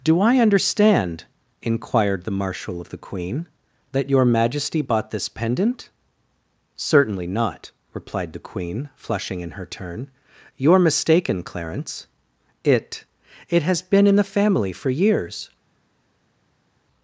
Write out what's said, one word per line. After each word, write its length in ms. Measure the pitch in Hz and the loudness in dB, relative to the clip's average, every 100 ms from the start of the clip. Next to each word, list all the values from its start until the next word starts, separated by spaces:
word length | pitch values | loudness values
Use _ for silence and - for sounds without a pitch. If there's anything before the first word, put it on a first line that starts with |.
"Do 160 | - 170 | 2 2
I 180 | 214 262 | 4 4
understand," 880 | 226 202 - - 214 165 90 82 - _ _ _ | 4 2 0 2 4 4 0 -6 -14 _ _ _
inquired 600 | 117 113 - 120 104 98 | -2 -2 0 2 2 -2
the 80 | 90 | -4
Marshal 500 | 98 95 92 - 90 | -4 -4 -6 -8 -8
of 120 | 87 | -10
the 60 | 87 | -14
Queen, 500 | - 95 87 131 170 _ _ _ _ | -10 -6 -4 -6 -8 _ _ _ _
"that 160 | 135 139 | -4 0
your 160 | 135 | 2
Majesty 580 | 123 117 117 143 - 160 | 4 4 2 -2 -4 -4
bought 300 | 131 110 - | 0 -2 -2
this 180 | 104 - | -6 -8
pendant?" 600 | - 117 127 214 254 - _ _ _ _ _ _ _ _ | -6 -2 0 -2 -2 -14 _ _ _ _ _ _ _ _
"Certainly 540 | - - 147 117 95 87 | -12 2 4 4 -2 -4
not," 420 | 104 110 - - _ _ | -2 -2 -4 -18 _ _
replied 400 | 104 - 101 87 | -14 -8 -6 -6
the 60 | 85 | -10
Queen, 500 | - 104 87 98 147 _ | -10 -8 -6 -6 -8 _
flushing 440 | - 101 - 92 | -6 -6 -4 -8
in 120 | 87 | -8
her 120 | 95 90 | -10 -12
turn. 420 | - 92 87 135 _ _ - - _ | -10 -10 -10 -12 _ _ -20 -20 _
"You're 220 | 135 185 | 4 4
mistaken, 640 | 170 - - 165 180 95 | 4 0 2 2 2 -6
Clarence 640 | - 90 82 95 - - - _ _ _ _ _ | -6 -8 -6 -8 -10 -14 -18 _ _ _ _ _
it 400 | 147 120 - - - _ _ - - | 2 2 0 -18 -18 _ _ -20 -2
it 140 | 170 | 0
has 200 | 156 175 | 2 -2
been 240 | - 202 202 | 2 4 6
in 100 | 202 | 4
the 80 | |
family 480 | 202 202 208 165 98 | 2 0 2 2 0
for 180 | 90 135 | -2 -4
years!" 600 | 135 208 160 87 - - _ _ _ _ _ _ _ _ _ _ _ _ _ _ _ | 0 2 2 -2 -10 -16 _ _ _ _ _ _ _ _ _ _ _ _ _ _ _